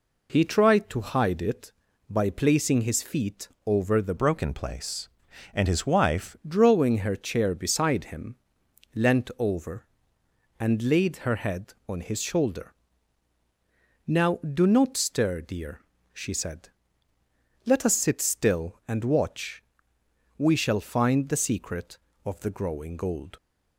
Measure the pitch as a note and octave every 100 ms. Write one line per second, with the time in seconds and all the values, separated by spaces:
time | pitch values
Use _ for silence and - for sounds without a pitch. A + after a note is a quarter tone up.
0 | _ _ _ D3 E3 - G#3+ G#3+ G#3 A#2+
1 | G2+ C3+ G#2 E2+ F2 - - _ _ _
2 | _ G#2+ G2+ - C#3+ D3+ - C3 A#2 A#2
3 | - - G2+ - - _ - G2+ F#2+ A2
4 | G2 E2+ C#3 D#3+ D2+ C#2 - C2 - -
5 | - _ _ - - G2+ F#2+ E2+ - F#3
6 | A2 E2 - - D3+ F3+ A#3 G#3+ B2+ A2
7 | G2 F#2+ - A#2+ G#2 F2 F2+ - D#3 A2+
8 | - D#2+ - - _ _ _ _ _ A2
9 | A#2 B2+ A#2+ - A2 F2+ E2 F#2+ _ _
10 | _ _ _ _ _ _ A2+ A2 A#2+ D#3+
11 | F#3+ - C3 A2 - F#2 G#2+ - - F2+
12 | - G#2+ - F3 C3+ E2+ - _ _ _
13 | _ _ _ _ _ _ _ _ _ _
14 | - D#3+ E3+ F3 D#3 C#3+ F#3 A3+ C4 -
15 | - - G#2 F2 D#2 F2+ D2+ - _ _
16 | _ - - F#2 E2+ D#2 - _ _ _
17 | _ _ _ _ _ _ - C4+ B3 -
18 | - D3 - - A2+ F2 D#2+ - - A2+
19 | A#2+ D3 F#2 - - - _ _ _ _
20 | _ _ _ - D3+ D#3+ - G#2+ - A#2+
21 | A#2+ C3+ C#3 D3 - G#2 - F2 - -
22 | _ _ G#2 F#2+ G#2+ G2 F#2+ D2 D#2 E2+
23 | F#2 D#2+ D2+ - _ _ _